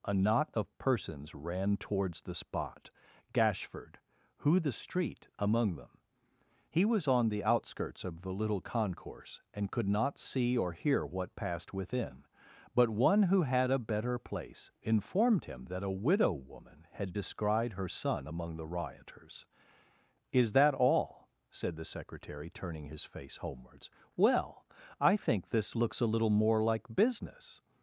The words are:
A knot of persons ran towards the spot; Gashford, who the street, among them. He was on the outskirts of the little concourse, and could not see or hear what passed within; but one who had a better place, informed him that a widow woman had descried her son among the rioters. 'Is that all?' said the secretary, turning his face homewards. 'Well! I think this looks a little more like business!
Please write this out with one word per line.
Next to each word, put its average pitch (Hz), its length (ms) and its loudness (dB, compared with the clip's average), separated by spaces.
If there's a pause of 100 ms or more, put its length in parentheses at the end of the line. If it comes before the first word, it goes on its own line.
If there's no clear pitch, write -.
A 101 120 -2
knot 107 400 4
of 107 240 -2
persons 78 560 -2
ran 92 420 -2
towards 95 460 -2
the 90 100 -8
spot; - 560 -8 (440)
Gashford, - 640 -2 (400)
who 165 220 4
the 156 120 0
street, - 560 -6 (100)
among 107 380 2
them. - 240 -16 (720)
He 180 140 2
was 220 220 0
on 123 220 4
the 104 140 -2
outskirts 101 600 0
of 85 180 -6
the 95 120 -4
little 104 280 0
concourse, 87 800 -4 (120)
and 104 180 -2
could 110 160 0
not 107 300 0
see 123 400 0
or 90 160 0
hear 117 320 0
what 92 300 -6
passed 87 360 -4
within; 98 520 -4 (500)
but 123 160 6
one 143 340 4
who 180 200 4
had 127 260 2
a 135 80 2
better 117 400 -2
place, 80 540 -8 (100)
informed 180 640 2
him 64 200 -8
that 92 180 -4
a 98 80 -2
widow 117 420 2
woman 67 600 -12
had 95 200 -4
descried 107 600 -2
her 92 160 -4
son 92 360 -2
among 82 300 -4
the 80 120 -6
rioters. - 800 -10 (840)
'Is 117 220 4
that 139 220 6
all?' 135 520 0 (240)
said 87 240 -4
the 80 100 -6
secretary, 76 640 -8
turning 80 360 -6
his 73 180 -8
face - 360 -14
homewards. - 520 -10 (240)
'Well! 185 500 0 (360)
I 175 160 6
think 113 320 0
this - 260 0
looks 117 240 0
a 120 80 2
little 113 240 2
more 110 320 4
like 113 240 0
business! - 760 -2 (220)